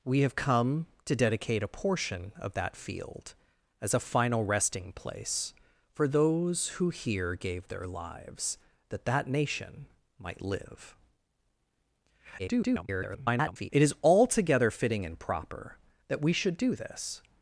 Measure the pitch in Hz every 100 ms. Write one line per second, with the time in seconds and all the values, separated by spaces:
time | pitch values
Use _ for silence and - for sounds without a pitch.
0 | 131 135 139 - 139 120 123 151 165 _
1 | - 131 117 107 - 110 101 - 196 185
2 | - 92 92 - 101 - 90 - - 90
3 | 85 - - - _ _ _ _ 104 123
4 | - 127 120 117 101 104 - 95 90 -
5 | - - - - - - _ _ _ -
6 | 147 147 156 165 175 175 - - 175 -
7 | - 98 90 92 95 90 - 95 90 90
8 | 85 - - - - - _ _ _ 104
9 | - 135 127 139 143 - 95 - 139 _
10 | _ _ 90 87 92 98 - - - -
11 | _ _ _ _ _ _ _ _ _ _
12 | _ _ - - 92 247 240 247 92 95
13 | 95 98 131 120 104 - 95 143 147 -
14 | 151 190 247 - 165 131 117 - 120 107
15 | 85 82 - 85 - - - - _ _
16 | _ 135 147 170 196 170 254 135 - -
17 | - - _ _